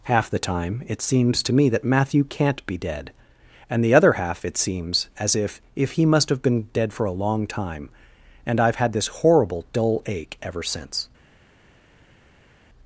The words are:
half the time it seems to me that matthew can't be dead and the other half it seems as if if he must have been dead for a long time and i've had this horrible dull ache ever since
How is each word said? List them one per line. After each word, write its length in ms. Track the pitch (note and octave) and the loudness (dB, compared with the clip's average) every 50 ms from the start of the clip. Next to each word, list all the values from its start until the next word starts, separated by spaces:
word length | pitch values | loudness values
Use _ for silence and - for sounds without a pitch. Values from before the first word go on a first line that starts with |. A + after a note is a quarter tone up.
| _ | _
half 280 | - B2 A2+ G#2+ - | 2 2 2 2 2
the 80 | - - | -4 -4
time 440 | - - F2+ F2 E2+ F2 G#2 B2 - | -4 -2 -4 -4 -4 -4 -6 -8 -8
it 140 | - G#2 - | -8 -8 -8
seems 420 | - - C3+ B2+ B2 A#2+ A#2 - - | -4 0 2 2 2 2 2 0 0
to 100 | - B2 | 2 2
me 160 | C3+ D3 C3 | 4 4 4
that 140 | A2 - - | 2 0 0
matthew 400 | A#2 C3 C3+ C#3 C3+ - C#3+ C#3+ | 0 2 2 0 2 2 0 0
can't 420 | C#3 - - D3 C#3+ C3+ - _ | 0 -2 0 0 0 0 -2 _
be 120 | - F#2 | -8 -8
dead 340 | D#2+ F#2+ E2+ D2 - C2+ - - _ - _ _ _ _ - - - - _ | -6 -6 -6 -6 -8 -10 -14 -18 _ -20 _ _ _ _ -20 -20 -20 -12 _
and 160 | B2+ A#2 A#2 | -2 0 2
the 80 | A2+ A#2+ | 6 6
other 200 | B2+ F#3 E3+ B2 | 6 6 6 2
half 300 | - F#2 F2 E2+ - - | 2 -2 -4 -6 -6 -8
it 140 | F2+ - | -6 -4
seems 520 | - - - F#2 F#2 E2+ E2+ F2+ - - - _ - | -4 -4 -4 -4 -6 -6 -4 -4 -4 -6 -6 _ -4
as 160 | G#2+ G#2 - | -2 0 0
if 260 | A2 G#2 G2 - - _ _ _ | 0 -2 -2 -6 -12 _ _ _
if 160 | - C#3 C3 | -4 -4 -2
he 160 | - - D#3+ | 0 2 4
must 220 | D#3 D#3 D#3 C#3 - | 4 4 4 2 0
have 120 | C#3+ C3 | -2 0
been 280 | - C3 A#2+ A#2 G#2+ - _ | 2 0 0 0 -2 -2 _
dead 180 | A#2 A2+ G#2+ | -2 -2 -2
for 140 | - - A2+ | -2 -4 -4
a 60 | G2 | -4
long 340 | F2+ F#2 G2 G#2 G#2+ A2 G#2+ | -2 -2 -2 -2 0 -2 -2
time 460 | G2+ - - G2+ F2 D#2+ D2+ C#2 C2+ - - - - _ _ - - - - - | -4 -6 -6 -6 -6 -6 -10 -12 -14 -18 -20 -20 -20 _ _ -20 -20 -20 -10 -6
and 160 | A#2+ A#2+ A2+ | -2 2 2
i've 180 | A#2 A#2+ A2+ | 2 2 2
had 160 | - B2 A#2 G#2+ | 2 -2 0 0
this 280 | A2 G2 - - - | -2 -4 -4 -6 2
horrible 460 | - D#3+ E3+ D3+ A#2 E2+ F2+ E2+ - _ - | 4 6 6 6 4 2 -4 -10 -10 _ -2
dull 280 | A#2+ A2+ A2+ A2 - - | 0 0 0 0 -2 -4
ache 320 | - G#2 E2+ D2+ _ - _ | -6 -6 -6 -8 _ -16 _
ever 220 | - - F2 E2+ D#2+ | -12 -10 -8 -8 -6
since 440 | - - F2 C#2 - - - - _ _ _ _ _ _ _ _ _ _ _ _ _ _ _ _ _ _ _ _ _ _ _ _ _ _ _ _ _ _ _ _ _ _ _ - | -6 -8 -8 -10 -8 -8 -10 -10 _ _ _ _ _ _ _ _ _ _ _ _ _ _ _ _ _ _ _ _ _ _ _ _ _ _ _ _ _ _ _ _ _ _ _ -20